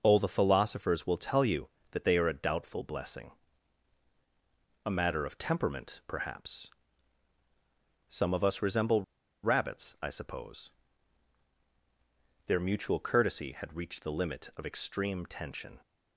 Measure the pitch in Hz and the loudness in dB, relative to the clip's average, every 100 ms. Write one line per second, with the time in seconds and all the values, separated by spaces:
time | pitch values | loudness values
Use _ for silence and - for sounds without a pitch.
0 | 110 104 98 - 98 95 101 104 - 85 | 8 6 4 4 8 8 6 0 2 2
1 | - 87 - 139 127 76 - _ _ - | 2 -2 2 2 2 0 -4 _ _ -2
2 | - 87 85 76 80 76 - - - 71 | 4 4 4 0 -2 -2 -4 -10 -6 -8
3 | - - 58 _ _ _ _ _ _ _ | -6 -10 -12 _ _ _ _ _ _ _
4 | _ _ _ _ _ _ _ _ 107 92 | _ _ _ _ _ _ _ _ -4 0
5 | 87 78 71 - - 165 82 67 - - | 0 0 -6 -8 -4 -2 -2 -4 -10 -16
6 | - 78 - - - - - _ _ _ | -10 -8 -8 -10 -12 -14 -14 _ _ _
7 | _ _ _ _ _ _ _ _ _ _ | _ _ _ _ _ _ _ _ _ _
8 | _ - 95 90 98 - 98 110 110 110 | _ -2 0 2 2 2 0 0 2 2
9 | 95 _ _ _ 107 127 82 - - - | 2 _ _ _ 0 0 0 -8 -12 -8
10 | 71 - - 65 55 55 - _ _ _ | -8 -8 -10 -10 -12 -16 -20 _ _ _
11 | _ _ _ _ _ _ _ _ _ _ | _ _ _ _ _ _ _ _ _ _
12 | _ _ _ _ - 90 90 104 - 85 | _ _ _ _ 0 0 2 -2 0 -2
13 | - 120 107 - 67 - 76 78 87 - | 2 2 2 -2 -8 -10 -10 -8 -8 -8
14 | - 78 87 65 - - 76 - - - | -6 -2 -4 -4 -12 -10 -8 -6 -6 -2
15 | 101 92 87 - 76 - - - _ _ | -2 -4 -8 -8 -8 -10 -14 -18 _ _
16 | _ | _